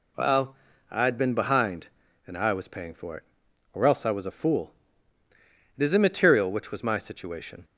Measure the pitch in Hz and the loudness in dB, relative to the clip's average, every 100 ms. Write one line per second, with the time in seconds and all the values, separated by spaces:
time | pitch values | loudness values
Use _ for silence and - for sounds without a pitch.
0 | _ - 131 135 131 _ _ _ _ 107 | _ -4 0 0 -2 _ _ _ _ -2
1 | 123 117 127 113 98 135 110 85 - _ | -2 0 0 0 2 2 2 -4 -14 _
2 | _ _ - 87 110 95 - - 85 82 | _ _ -14 -2 0 -2 -6 -12 -12 -12
3 | 85 80 _ _ _ _ _ 92 127 135 | -12 -12 _ _ _ _ _ 0 2 2
4 | 113 101 95 - 160 135 78 _ _ _ | -2 -4 -6 -4 0 0 -4 _ _ _
5 | _ _ _ _ _ _ _ - 143 190 | _ _ _ _ _ _ _ -2 2 4
6 | 196 - 180 120 95 104 - 104 120 107 | 2 6 6 6 4 -2 -6 -6 -2 -4
7 | - - 90 82 - - - | -6 -12 -8 -10 -10 -16 -20